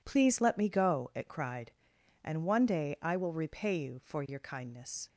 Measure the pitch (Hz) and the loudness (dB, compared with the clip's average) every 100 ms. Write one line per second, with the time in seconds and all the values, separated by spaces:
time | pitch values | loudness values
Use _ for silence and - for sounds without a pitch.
0 | - 277 262 240 233 - 208 196 190 147 | 2 6 6 6 2 2 0 4 4 2
1 | 123 - - - 131 123 117 _ _ _ | -2 -8 -8 -6 -6 -6 -10 _ _ _
2 | _ _ - 160 165 220 247 170 147 - | _ _ -6 -4 0 4 4 2 0 -4
3 | 165 180 180 160 156 - 208 180 135 123 | -2 -2 -2 -2 -4 -2 -2 0 -2 -10
4 | - 156 139 139 - 135 123 120 123 - | -6 -6 -4 -8 -8 -10 -10 -12 -12 -10
5 | - | -10